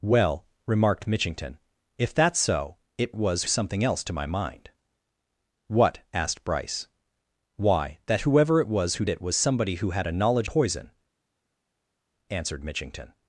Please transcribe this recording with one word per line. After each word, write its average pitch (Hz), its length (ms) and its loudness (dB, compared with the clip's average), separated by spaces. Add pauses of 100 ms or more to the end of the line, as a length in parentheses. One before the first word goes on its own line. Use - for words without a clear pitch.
"Well," 104 460 2 (180)
remarked 107 400 2
Mitchington, 80 540 -4 (400)
"if 120 120 0
that's 170 280 2
so, 73 380 -2 (200)
it 120 180 -2
was 98 340 0
something 101 360 -2
else 123 180 0
to - 100 -6
my 73 140 -4
mind." 87 440 -6 (960)
"What!" 107 320 4 (120)
asked 82 300 -4
Bryce. - 460 -4 (680)
"Why, 82 520 0
that 110 160 0
whoever 151 360 4
it 151 80 0
was 95 280 0
who 110 140 -2
it 90 140 -4
was 90 140 -2
somebody 113 400 0
who 98 140 -2
had 87 180 -2
a 85 100 -2
knowledge 113 300 2
poison!" 113 460 -2 (1400)
answered 80 340 -6
Mitchington. 76 480 -10 (160)